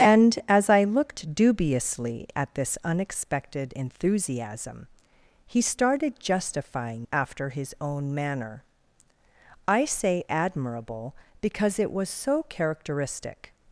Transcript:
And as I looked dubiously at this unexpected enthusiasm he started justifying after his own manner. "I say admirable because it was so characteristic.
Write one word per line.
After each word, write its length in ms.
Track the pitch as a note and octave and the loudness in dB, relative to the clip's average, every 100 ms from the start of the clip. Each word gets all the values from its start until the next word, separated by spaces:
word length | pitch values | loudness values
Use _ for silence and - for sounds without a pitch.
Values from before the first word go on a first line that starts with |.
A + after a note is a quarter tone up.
And 380 | G#3+ A3 A#3 - - | 8 8 8 4 4
as 200 | G3+ G3+ | 4 8
I 160 | G3+ | 6
looked 520 | G3+ A#3+ D4 - D#3 | 6 0 -2 -6 -8
dubiously 880 | D3+ A#3 A3 D#3+ B2+ - - A#2+ A#2 - | 4 4 4 2 2 0 -4 -4 -6 -6
at 200 | D3 C#3 | -4 -4
this 200 | - C3 - | -2 -4 -4
unexpected 920 | E3+ E3+ G3 - - C#3+ - C#3+ C3 | -2 -2 -2 -8 -4 -4 -4 -8 -8
enthusiasm 1120 | C3 C3 - F3 G#3 F3+ B2 A2 G#2+ - A#2 - - _ _ _ _ | -6 -8 -2 0 0 -2 -6 -6 -10 -12 -14 -18 -20 _ _ _ _
he 160 | _ A#3+ | _ -2
started 600 | A#3 - B3+ C#4 D4+ - | 0 0 2 2 -2 -4
justifying 840 | - F#3 - D3 - C3 A#2 A2+ A#2 | -2 -2 -2 -6 -6 -6 -6 -8 -4
after 380 | C#3+ C3 - C#3 | -2 -2 -6 -6
his 220 | C3 C3+ - | -6 -10 -8
own 320 | D3 C#3+ C#3+ | -6 -6 -4
manner. 520 | C#3+ C#3+ C#3 A2 A2 _ _ _ _ _ _ _ _ - - - | -4 -4 -6 -8 -12 _ _ _ _ _ _ _ _ -20 -8 0
"I 160 | G#3+ | 2
say 400 | D4+ - G3 F3 - | 0 0 0 0 -2
admirable 840 | D#3 F#3 E3 B2+ A#2 A2 A2+ A#2 - - - | -2 -2 -2 -6 -6 -10 -10 -10 -14 -20 -4
because 380 | G#3 - G#3 G3 | -4 0 0 2
it 140 | G#3 | -2
was 160 | F#3+ G3 | -2 -4
so 340 | - - D4+ | -4 -2 -2
characteristic. 1120 | D#4+ - D#3+ D#3 - C#3+ C#3 - A#2 - - _ _ | -2 -2 -2 -2 -6 -4 -4 -6 -12 -14 -20 _ _